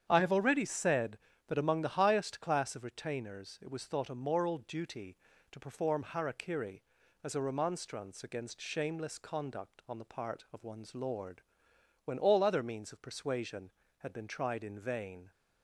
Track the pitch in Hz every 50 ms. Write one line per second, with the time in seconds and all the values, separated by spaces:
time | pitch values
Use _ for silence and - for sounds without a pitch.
0 | _ - 175 170 185 175 190 196 196 254 285 285 208 - - - - 180 151 127
1 | 113 110 107 - _ _ _ _ _ - 156 143 147 156 160 160 156 135 - 185
2 | 190 208 214 208 - - - - - 175 156 143 135 - - 135 120 117 _ -
3 | - 160 147 135 113 101 98 98 98 - - - - 127 135 123 - - - 143
4 | 131 - 131 123 127 143 160 175 175 175 170 147 117 - - 156 170 - - 120
5 | 101 92 92 _ _ _ _ _ _ _ - 135 - 139 - - 165 160 151 151
6 | 139 - - 170 160 143 120 - - 180 170 151 113 98 95 98 _ _ _ _
7 | _ _ _ _ - 151 - 143 135 135 135 143 151 175 180 165 - - - 110
8 | 101 95 - - - - - 120 120 117 - - - - - 165 151 156 165 160
9 | 160 151 - - - - - 156 147 139 - 101 98 _ _ - _ - 120 113
10 | 113 _ - - 117 117 - - - _ - 110 - 113 110 110 107 - - 123
11 | 127 131 123 104 98 92 90 - _ _ _ _ _ _ _ _ _ _ _ _
12 | _ - 127 - - 196 208 190 190 208 190 147 117 120 117 107 104 - - _
13 | - 123 - - - 143 131 123 117 - - 101 95 92 _ _ _ _ _ _
14 | - 123 95 117 107 107 - - 139 123 120 113 110 104 101 104 98 123 123 117
15 | 104 95 92 90 90 92 _ _ _ _ _ _